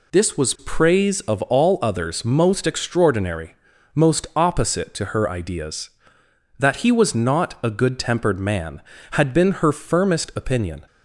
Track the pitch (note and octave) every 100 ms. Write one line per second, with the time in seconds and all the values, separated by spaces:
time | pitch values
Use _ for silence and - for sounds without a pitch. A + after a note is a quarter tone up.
0 | _ F3+ G#3+ - C3 - - - D#3+ F#3+
1 | G3+ F#3+ - G#2 - B2+ E3+ G3 A2+ F#2
2 | E2 - A2+ C#3+ F3+ G3 D#3+ - - E3+
3 | E3+ A2+ F#2 E2 E2 _ _ _ _ D3
4 | D#3+ D3+ - D3+ F3 - A#2+ - E2 -
5 | G2 A2 G#2+ F2 E2+ F2 D#2 - - _
6 | _ _ _ _ _ - C#3 - A#3+ A#3
7 | A3 A#2 A#2+ D3 E3+ - A#2 G#2 B2+ B2+
8 | - A#2 A2 F#2+ G2 G#2 D#2+ C#2+ - -
9 | - - C#3+ C#3 F#3 - D#3 C#3 - E3
10 | G3 D#3+ - - - B2+ G2 D2 - _